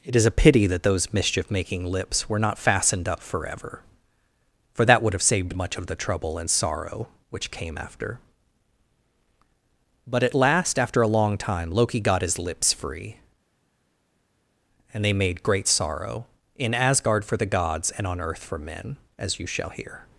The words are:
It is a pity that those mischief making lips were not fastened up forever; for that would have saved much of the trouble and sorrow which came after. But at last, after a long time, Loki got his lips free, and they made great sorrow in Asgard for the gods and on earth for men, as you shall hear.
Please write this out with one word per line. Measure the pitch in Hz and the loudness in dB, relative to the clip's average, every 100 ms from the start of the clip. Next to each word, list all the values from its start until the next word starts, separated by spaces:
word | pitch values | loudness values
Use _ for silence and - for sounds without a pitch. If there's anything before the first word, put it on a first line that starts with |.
It | - | 2
is | 120 | 4
a | 110 | 4
pity | - 160 135 | 8 8 8
that | 101 90 | 4 2
those | 101 95 - | 2 0 0
mischief | 101 - - - | 0 0 -2 -2
making | 98 87 92 | -4 -4 -6
lips | 87 92 95 - - | -4 -4 -2 -4 -2
were | 107 | 0
not | 107 - | 0 0
fastened | - 98 - 95 87 | 0 2 2 0 -4
up | 85 | -6
forever; | - 90 - - - - - _ _ _ _ _ _ _ _ | -6 -6 -6 -10 -12 -16 -20 _ _ _ _ _ _ _ _
for | - | 0
that | 113 117 | 6 6
would | 110 | 6
have | 98 | 0
saved | - 104 90 | 2 2 -2
much | 90 90 - | -4 -6 -6
of | |
the | 90 | -8
trouble | 87 - 85 80 82 | -6 -4 -4 -4 -4
and | 82 | -2
sorrow | - 87 78 82 82 - _ _ | 0 0 -2 -6 -8 -10 _ _
which | - - | -10 -10
came | - 80 | -8 -8
after. | 78 - - - 123 _ _ _ _ _ _ _ _ _ _ _ _ _ _ _ _ _ _ - | -8 -12 -8 -8 -8 _ _ _ _ _ _ _ _ _ _ _ _ _ _ _ _ _ _ -4
But | 120 | 0
at | 123 | 2
last, | 143 131 170 180 - | 4 4 4 2 0
after | 120 120 | 2 2
a | 113 | 4
long | 110 107 101 | 4 2 0
time, | - 87 82 | -2 -4 -2
Loki | 98 120 117 | 0 2 0
got | 104 92 | 0 0
his | 87 - | 0 -2
lips | 87 - - | -4 0 0
free, | - - 80 104 - _ _ _ _ _ _ _ _ _ _ _ _ _ _ _ _ _ | 0 -6 -8 -12 -16 _ _ _ _ _ _ _ _ _ _ _ _ _ _ _ _ _
and | 110 | 0
they | 104 | 2
made | 98 92 87 | 4 2 0
great | - 101 - | 0 2 2
sorrow | - 78 78 107 117 123 _ _ | 0 0 -4 -6 -8 -10 _ _
in | - 120 | -4 -2
Asgard | 120 131 139 120 107 | 2 4 4 4 2
for | - | 0
the | 113 | -2
gods | 98 95 82 80 - - | 0 0 0 -2 -4 -4
and | 98 | -4
on | 90 | -2
earth | 82 80 | -4 -6
for | - 82 | -8 -8
men, | 76 80 113 139 _ - | -8 -10 -10 -12 _ -10
as | 95 - | -6 -6
you | 90 | -4
shall | - - | -6 -6
hear. | - - - - | -8 -12 -14 -20